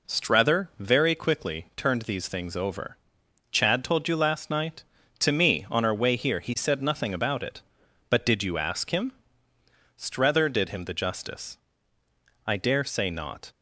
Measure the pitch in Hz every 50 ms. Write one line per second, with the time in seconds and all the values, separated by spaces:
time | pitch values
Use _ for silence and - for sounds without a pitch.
0 | _ - - - - - 113 110 113 143 160 185 196 - _ - 98 92 123 139
1 | 156 165 165 160 - 160 156 - - 90 78 80 - _ _ - - 127 127 120
2 | 110 - 101 92 - - - 92 87 85 82 90 92 98 87 - - - - _
3 | _ _ _ _ _ _ _ _ _ _ - - - 107 113 127 127 - 170 160
4 | 143 - 170 156 156 151 156 - - - 156 151 156 160 - - - _ _ _
5 | _ _ _ _ - 151 147 151 180 160 92 123 110 - - 117 113 113 107 104
6 | 120 123 123 117 - 139 107 87 - - 120 - - - 143 139 135 147 151 -
7 | 139 107 95 85 107 135 143 117 - 64 _ - _ _ _ _ _ _ _ _
8 | _ _ 120 120 - 120 113 101 101 95 85 80 78 82 90 - - - - 180
9 | 233 262 - _ _ _ _ _ _ _ _ _ _ _ _ _ _ _ _ _
10 | - - - - 127 143 147 160 156 151 123 110 95 - - 95 87 - 82 -
11 | 95 92 90 - - - - - - - - _ _ _ _ _ _ _ _ _
12 | _ _ _ _ _ _ _ _ _ - 107 95 - 120 131 139 135 - - -
13 | 101 92 85 80 76 69 - - - - _ _